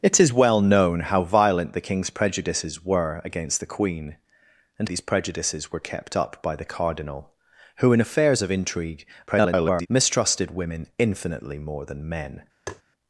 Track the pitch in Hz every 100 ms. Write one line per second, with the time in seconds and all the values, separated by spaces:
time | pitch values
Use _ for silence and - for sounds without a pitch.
0 | 196 - 165 120 123 110 101 101 92 85
1 | 78 98 87 104 104 90 82 90 - 95
2 | 90 - 104 92 87 - 82 76 90 92
3 | 82 80 80 85 78 - - - 101 82
4 | 76 78 _ _ _ _ _ _ 107 87
5 | - 98 90 85 - 78 - 82 - -
6 | - 98 - - 82 76 - - 85 80
7 | 76 71 - _ _ _ - - 127 117
8 | 110 - 151 127 95 95 92 87 82 78
9 | - - - 107 101 90 82 90 87 127
10 | - - 110 - 87 85 85 82 80 -
11 | 117 92 87 69 58 73 76 73 71 73
12 | 78 82 71 - _ _ - - _ _